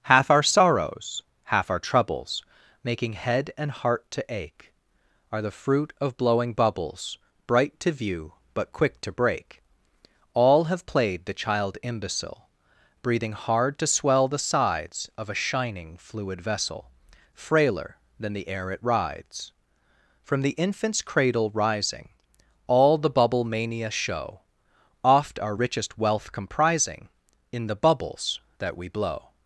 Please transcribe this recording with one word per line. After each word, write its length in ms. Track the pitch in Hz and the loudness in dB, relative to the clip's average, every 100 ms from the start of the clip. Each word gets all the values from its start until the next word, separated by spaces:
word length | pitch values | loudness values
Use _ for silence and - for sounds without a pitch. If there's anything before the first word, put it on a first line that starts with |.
Half 260 | - 131 135 | 6 6 8
our 120 | 151 | 4
sorrows, 760 | 147 - 185 120 78 - - - _ _ | 6 6 6 4 0 -6 -12 -14 _ _
half 260 | - 104 - | -2 -2 0
our 100 | 90 | -4
troubles, 640 | - 127 107 69 62 - _ _ _ _ | 2 2 2 -4 -6 -12 _ _ _ _
Making 300 | - 120 117 | -8 -4 -6
head 400 | 101 123 123 151 | -4 -2 -2 -2
and 140 | - 151 | -8 -8
heart 400 | - 120 117 _ | -2 -2 -2 _
to 140 | - - | -10 -6
ache, 400 | 107 78 _ - _ _ _ _ _ _ | -8 -8 _ -20 _ _ _ _ _ _
Are 120 | 107 | -6
the 80 | 104 | -6
fruit 420 | - - 139 151 - | -4 0 2 0 -4
of 160 | 143 123 | -6 0
blowing 360 | 123 117 120 | 2 2 2
bubbles, 680 | 110 110 92 78 85 - - _ _ | 2 2 2 -8 -8 -12 -12 _ _
Bright 340 | - 120 147 _ | 2 2 2 _
to 100 | 180 | -4
view, 420 | 143 107 85 78 _ _ | -2 -4 -4 -8 _ _
but 180 | - - | -6 -6
quick 260 | - 151 _ | 0 0 _
to 100 | - | -12
break. 520 | 95 120 90 - - _ _ _ _ _ _ _ | 0 0 0 -10 -20 _ _ _ _ _ _ _
All 320 | 120 127 147 | 4 6 6
have 220 | 165 180 - | 4 -4 -2
played 380 | 147 113 90 | 0 0 -2
the 100 | - | -8
child 420 | - - 104 101 - | -6 -2 -2 -2 -6
imbecile, 680 | 120 117 98 - - - _ _ _ _ _ _ | -8 -8 -6 -8 -8 -14 _ _ _ _ _ _
Breathing 300 | 123 117 110 | -2 0 -2
hard 440 | 107 - 117 131 143 | -6 0 2 2 -2
to 100 | 156 | -2
swell 400 | - 143 135 131 | 0 4 4 4
the 120 | 143 | 0
sides 680 | - 151 117 80 85 - - - | -2 0 2 0 -6 -12 -14 -12
Of 100 | 107 | -8
a 60 | |
shining, 640 | 101 - 135 123 95 80 87 | -6 -4 -4 -4 -8 -14 -18
fluid 440 | - 107 98 90 | -12 -8 -6 -6
vessel, 480 | 101 104 - - - _ _ - _ | -4 -4 -4 -8 -14 _ _ -20 _
Frailer 680 | - - 156 143 90 - - _ _ | -20 2 4 4 0 -8 -16 _ _
than 140 | 110 | -8
the 140 | 101 90 | -8 -8
air 240 | 95 92 | -8 -6
it 120 | 95 | -4
rides. 680 | 120 113 82 - - - - _ _ _ _ _ _ _ | 0 0 0 -8 -14 -14 -14 _ _ _ _ _ _ _
From 180 | - 143 | -4 0
the 160 | 139 - | 0 0
infant's 460 | 185 196 220 214 | -2 -2 -4 -4
cradle 480 | - 160 131 117 110 | -2 0 2 2 -2
rising, 580 | 107 107 107 101 - - _ _ _ _ _ | 0 -2 0 -4 -6 -18 _ _ _ _ _
All 320 | - 123 139 156 | 0 4 6 4
the 120 | 151 | 2
bubble 340 | 135 117 123 | 2 4 2
mania 480 | 117 110 117 113 110 | 0 -4 -4 -6 -6
show, 500 | - - 85 65 - _ _ _ _ _ _ | -6 -4 -4 -8 -14 _ _ _ _ _ _
Oft 340 | 131 139 147 - | 6 6 4 -8
our 180 | 107 | -6
richest 440 | 104 120 - - - | -2 -2 -2 -8 -2
wealth 340 | 107 107 - | 0 0 -4
comprising 800 | - 98 - 160 165 - 78 - _ _ _ _ | -10 -8 2 2 2 -2 -6 -20 _ _ _ _
In 160 | 120 113 | -6 -4
the 80 | 104 | 2
bubbles 640 | 160 147 78 - - - _ _ | 4 4 -2 -6 -8 -8 _ _
that 180 | 92 - | -8 -6
we 120 | 90 | -8
blow. 400 | 104 98 73 - _ | -4 -4 -4 -12 _